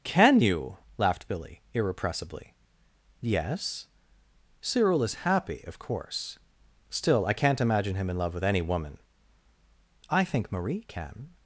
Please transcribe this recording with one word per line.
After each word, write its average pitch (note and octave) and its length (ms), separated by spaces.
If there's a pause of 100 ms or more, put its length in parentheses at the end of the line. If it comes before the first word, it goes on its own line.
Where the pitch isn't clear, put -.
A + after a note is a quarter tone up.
"Can A#3+ 360
you?" E2+ 380 (200)
laughed F#2 300
Billy, E2 340 (120)
irrepressibly. F#2 800 (680)
"Yes. G#2+ 680 (760)
Cyril F#3 420
is - 220
happy, F3+ 400
of - 140
course. - 580 (520)
Still, A#2 360
I G#2 80
can't C#3 280
imagine G#2 340
him F#2+ 140
in F2+ 80
love F2 160
with F2 100
any G2 180
woman." E2 380 (1080)
"I F#3 140
think C#3 280
Marie G#2+ 320
can." A2+ 520 (100)